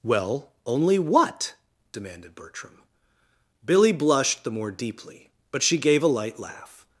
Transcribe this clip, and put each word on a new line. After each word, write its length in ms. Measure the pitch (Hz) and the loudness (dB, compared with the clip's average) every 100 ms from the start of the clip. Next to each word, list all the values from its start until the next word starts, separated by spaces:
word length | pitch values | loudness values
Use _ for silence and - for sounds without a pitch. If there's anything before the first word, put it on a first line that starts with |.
"Well; 480 | 113 107 95 135 - _ | 2 0 0 -6 -8 _
only 340 | - 127 170 196 | -4 0 2 2
what?" 560 | 160 269 320 - - - _ _ _ | 2 0 0 -4 -12 -12 _ _ _
demanded 440 | 110 98 87 87 | -16 -14 -16 -20
Bertram. 380 | - - - - - _ _ _ _ _ _ _ _ | -20 -18 -16 -18 -20 _ _ _ _ _ _ _ _
Billy 260 | - 185 220 | 2 4 4
blushed 520 | 165 147 139 127 - | 4 2 2 2 -4
the 80 | 123 | -6
more 200 | 110 107 | -6 -8
deeply, 580 | 95 117 - - - _ _ _ | -8 -10 -10 -20 -20 _ _ _
but 120 | 135 | -2
she 140 | - 170 | 0 2
gave 260 | 147 147 | 4 4
a 40 | 156 | 4
light 320 | 107 110 - | 0 -4 -10
laugh. 460 | 98 - - - _ _ | -14 -16 -20 -20 _ _